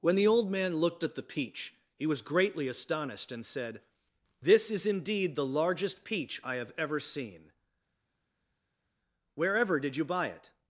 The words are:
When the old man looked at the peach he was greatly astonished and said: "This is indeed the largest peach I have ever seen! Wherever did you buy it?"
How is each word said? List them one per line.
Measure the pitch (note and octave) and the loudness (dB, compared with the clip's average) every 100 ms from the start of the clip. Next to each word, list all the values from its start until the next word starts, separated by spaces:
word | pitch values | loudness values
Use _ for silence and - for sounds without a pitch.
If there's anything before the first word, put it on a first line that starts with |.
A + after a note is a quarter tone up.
When | E3 | 4
the | F#3+ G#3 | 6 6
old | A#3 G3+ | 6 2
man | F#3+ F#3 D#3+ | 0 0 2
looked | E3+ E3 | 0 2
at | D#3+ | -4
the | - | -4
peach | - D3+ A#2 - - _ _ | -6 -6 -4 -6 -10 _ _
he | _ D3+ | _ -2
was | C#3 | -2
greatly | A2 D#3+ G3 D#3+ C3+ | 0 2 2 0 -4
astonished | B2 - D#3 C#3+ G#2 - | -4 -2 -2 -4 -8 -8
and | A#2+ | -6
said: | A2 C#3 A#2 A2+ _ _ _ _ _ _ | -6 -4 -6 -10 _ _ _ _ _ _
"This | C#3+ G#3+ A3 | 6 6 6
is | G#3 G#3 | 2 2
indeed | G3 D#3 G#3 F#3 | 0 0 0 0
the | C#3+ | -2
largest | C3+ C#3+ E3 F#3 F#3+ - | -2 0 0 0 -2 -4
peach | - G#3 A#2+ - | -6 -6 -4 -8
I | B2+ | -6
have | B2+ A2+ | -6 -6
ever | - D3+ D3 | -6 -4 -2
seen! | - D3 A#2 E2+ D#2 _ _ _ _ _ _ _ _ _ _ _ _ _ _ _ _ _ _ | -2 -4 -8 -12 -20 _ _ _ _ _ _ _ _ _ _ _ _ _ _ _ _ _ _
Wherever | - F3+ G#3 A3 D#3 | -2 0 2 2 2
did | C#3 C3+ | 0 -2
you | |
buy | D#3 F3+ D#3+ | -2 0 -2
it?" | E2 - _ | -6 -18 _